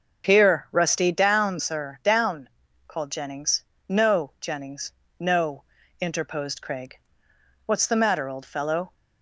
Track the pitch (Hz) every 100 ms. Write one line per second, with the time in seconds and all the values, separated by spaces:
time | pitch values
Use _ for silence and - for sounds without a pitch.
0 | _ _ - 202 202 160 - 175 165 -
1 | 180 170 196 214 202 180 - 156 143 135
2 | 202 226 226 156 123 _ _ _ - 165
3 | 143 156 143 139 147 - _ _ - 196
4 | 220 190 143 _ - 147 135 139 - _
5 | _ _ 175 180 160 139 _ _ _ _
6 | 175 165 151 151 143 - - 135 127 -
7 | _ _ _ _ _ _ - 214 - 226
8 | 220 170 135 135 - 151 147 165 185 _
9 | _ _